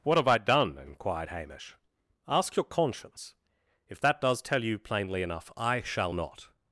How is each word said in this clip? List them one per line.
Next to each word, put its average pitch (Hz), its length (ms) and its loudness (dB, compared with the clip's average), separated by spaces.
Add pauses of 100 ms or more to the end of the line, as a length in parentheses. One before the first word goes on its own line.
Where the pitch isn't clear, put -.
"What 156 140 4
have 139 100 4
I 120 100 6
done?" 110 400 4
inquired 80 520 -6
Hamish. 78 480 -12 (520)
"Ask 156 280 0
your 185 80 2
conscience. - 680 -4 (540)
If - 120 -14
that 143 220 2
does 127 180 2
tell 127 240 0
you 110 140 0
plainly 95 440 -2
enough, 85 360 -6
I 117 240 -2
shall 90 320 -2
not." - 380 -8 (220)